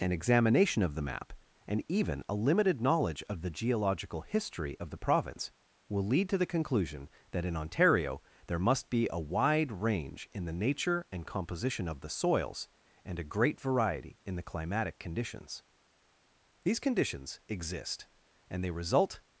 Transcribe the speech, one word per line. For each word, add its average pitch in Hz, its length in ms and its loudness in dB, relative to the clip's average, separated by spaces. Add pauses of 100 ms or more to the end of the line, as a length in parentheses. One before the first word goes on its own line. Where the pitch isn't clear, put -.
An 90 100 2
examination 117 680 6
of 80 140 2
the 76 80 -2
map, 65 280 -6 (360)
and 107 200 -2
even 139 400 0
a - 60 -2
limited 147 480 2
knowledge 123 480 2
of 85 140 -4
the 87 80 -2
geological 101 720 0
history 82 580 -4
of 82 100 -6
the - 80 -8
province, 135 540 -2 (380)
will 101 160 0
lead 151 240 2
to 190 100 0
the 175 80 2
conclusion 85 600 0 (220)
that 87 160 -2
in 87 100 0
Ontario 80 680 2 (240)
there 87 100 -2
must 107 320 2
be 117 220 2
a 87 80 -4
wide 127 520 0
range 90 600 -2
in 92 140 -4
the 82 80 -4
nature 143 580 0
and 87 160 -6
composition 95 600 -2
of 76 140 -4
the - 80 -10
soils 95 580 0 (380)
and 85 140 -4
a 82 40 -4
great 104 380 0
variety 110 640 0
in 95 100 -4
the 87 80 -4
climatic 87 540 -4
conditions. - 640 -8 (1000)
These 233 160 2
conditions 160 600 -2 (140)
exist, 85 540 -6 (420)
and 92 140 -2
they 90 80 0
result 87 500 2 (180)